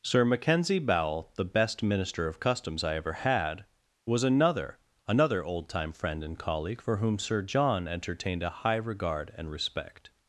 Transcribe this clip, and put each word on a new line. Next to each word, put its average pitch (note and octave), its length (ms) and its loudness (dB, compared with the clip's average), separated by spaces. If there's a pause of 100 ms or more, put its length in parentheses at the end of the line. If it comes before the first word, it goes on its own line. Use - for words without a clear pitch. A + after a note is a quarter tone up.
Sir B2 220 4
Mackenzie E3 540 2
Bowell, E2 560 0
'the F#2+ 100 -2
best A2 380 0
Minister F#2+ 440 0
of D#2+ 120 -6
Customs F2 440 -2
I D#2+ 120 -2
ever D#2+ 180 -4
had,' F#2 520 -2 (420)
was A#2 160 2
another C3 560 2 (280)
another A2+ 360 4
old E2+ 260 -4
time D#2+ 220 -4
friend D#2 320 -4
and D#2+ 160 -8
colleague E2 420 -4
for A2+ 180 -2
whom G#2+ 220 0
Sir G#2+ 220 0
John G#2 440 0
entertained F2 560 -4
a - 220 -6
high A2+ 160 2
regard F#2+ 560 -4
and D#2+ 160 -8
respect. - 600 -8 (160)